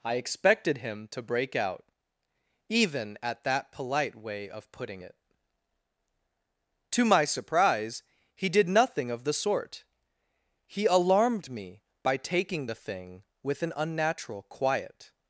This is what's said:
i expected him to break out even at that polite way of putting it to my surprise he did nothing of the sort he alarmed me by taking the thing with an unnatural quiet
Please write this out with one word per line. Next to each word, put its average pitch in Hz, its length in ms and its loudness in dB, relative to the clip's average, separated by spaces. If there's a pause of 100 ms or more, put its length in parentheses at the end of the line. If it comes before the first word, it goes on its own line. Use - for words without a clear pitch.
i 117 120 -2
expected 160 640 2
him 107 300 -8
to - 120 -8
break 120 340 -2
out 101 300 -2 (840)
even 143 520 0
at 120 220 -6
that 135 280 -2
polite 139 440 -4
way 104 340 -8
of - 220 -14
putting 101 320 -10
it 92 140 -16 (1800)
to 240 140 2
my 180 200 6
surprise 131 800 0 (320)
he 190 140 -2
did 180 200 4
nothing 185 420 2
of 120 120 -6
the 147 100 0
sort - 500 -4 (800)
he 202 200 -4
alarmed 190 640 4
me 98 340 -12 (200)
by 135 140 2
taking 175 500 -2
the 113 100 -6
thing 92 500 -10 (180)
with 139 200 -2
an 165 140 -2
unnatural 156 680 -4
quiet - 680 -4 (180)